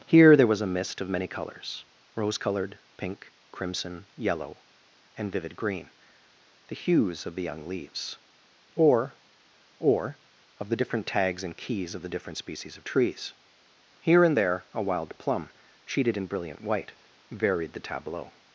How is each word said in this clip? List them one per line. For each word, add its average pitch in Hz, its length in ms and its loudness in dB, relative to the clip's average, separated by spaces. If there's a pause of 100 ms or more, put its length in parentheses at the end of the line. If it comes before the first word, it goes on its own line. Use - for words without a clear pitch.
Here 160 300 10
there 135 120 8
was 107 140 2
a 104 60 -2
mist 92 320 -4
of 92 100 -6
many 92 180 -2
colors, - 580 -10 (300)
rose 107 220 -2
colored, 98 420 -4 (180)
pink, 98 340 -10 (200)
crimson, 90 560 -8 (100)
yellow, 80 400 -4 (600)
and 104 140 -6
vivid 87 240 -6
green, 92 340 -6 (800)
the - 80 -10
hues 113 500 0
of 85 100 -8
the 92 80 -4
young 78 240 -8
leaves, - 520 -10 (560)
or 135 400 4 (640)
or 123 400 2 (400)
of 104 100 -10
the 113 80 0
different 113 300 -4
tags 95 360 0
and 85 140 -10
keys 101 380 -6
of 85 80 -10
the 90 60 -10
different 87 280 -8
species 80 400 -12
of - 60 -20
trees. - 500 -2 (680)
Here 175 240 6
and 160 140 4
there 92 380 0
a 113 100 -4
wild 87 340 -4
plum, 98 320 -4 (360)
sheeted 117 320 0
in 98 100 -4
brilliant 85 340 -8
white, 107 320 -4 (380)
varied 95 420 0
the - 60 -10
tableau. 78 540 -8 (220)